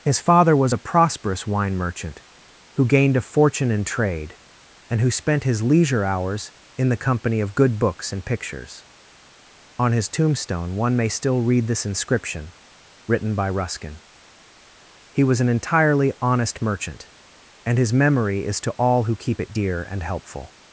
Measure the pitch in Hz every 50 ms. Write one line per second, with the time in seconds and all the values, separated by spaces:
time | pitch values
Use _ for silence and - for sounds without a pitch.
0 | _ 151 131 - - - 170 175 175 165 156 139 135 123 120 104 - - - 170
1 | 165 156 - - - 104 92 - - 104 101 101 101 98 95 92 90 87 85 -
2 | - 82 73 - - - - - - - - - - - - - 135 117 143 135
3 | 139 139 131 127 - - - 151 151 147 - - 139 120 110 104 101 - - -
4 | 113 98 87 80 76 78 - - - - - - - - - - - - 120 110
5 | 123 127 - - - 156 151 147 139 131 120 104 110 123 147 170 170 135 131 110
6 | 101 98 95 92 92 92 101 107 - - - - - - - - 131 127 120 -
7 | - 131 127 113 - 120 113 110 104 101 98 - 135 131 113 107 117 101 87 -
8 | - - 98 98 - - 120 - - - - 65 60 - - - - - - -
9 | - - - - - - - - - - - - - - - - 120 120 117 117
10 | 104 - - - 160 156 147 - - - 95 85 87 87 92 101 113 120 123 123
11 | 113 110 - - - 139 127 127 117 117 123 123 117 110 117 - - 104 98 -
12 | - - 131 113 - - - 80 76 85 - - - - - - - - - -
13 | - - 117 - - 110 107 101 98 95 92 98 92 87 - - - 78 73 78
14 | - - - - - - - - - - - - - - - - - - - -
15 | - - - - 139 131 127 117 127 123 120 117 - - 170 160 160 151 147 143
16 | 139 139 - - 123 123 123 123 120 110 - - 113 110 101 - - 85 73 -
17 | - - - - - - - - - - - - - 120 120 123 127 110 117 131
18 | 143 147 143 131 113 101 98 98 - - 104 - - 120 - - 120 123 123 123
19 | 113 113 113 - - - 110 - 95 - - 110 101 95 90 85 87 - 95 95
20 | 82 87 95 73 - - - 73 67 - - - - -